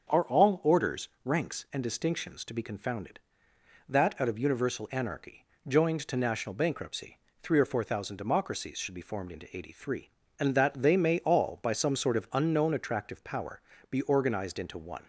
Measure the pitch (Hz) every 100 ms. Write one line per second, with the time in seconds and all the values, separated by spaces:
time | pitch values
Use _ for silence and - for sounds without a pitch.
0 | - 160 - 131 208 185 151 175 98 65
1 | - _ 123 160 113 - - 139 120 -
2 | 160 165 - - - 117 113 101 127 117
3 | 87 - _ _ _ _ _ - - 135
4 | 170 - 123 107 143 127 123 - 107 131
5 | 117 78 - - _ _ 151 139 165 160
6 | - 127 123 110 - 101 165 139 - -
7 | 104 - _ _ - 156 131 123 107 107
8 | 98 98 104 165 - 101 - - - 90
9 | - 104 90 82 85 92 80 - - 110
10 | - _ _ _ 139 135 139 139 131 190
11 | 160 170 151 165 98 85 117 110 147 135
12 | 135 113 - 131 160 156 160 143 - 110
13 | - - - 131 80 - _ - _ 131
14 | - 139 131 104 95 - 87 90 82 78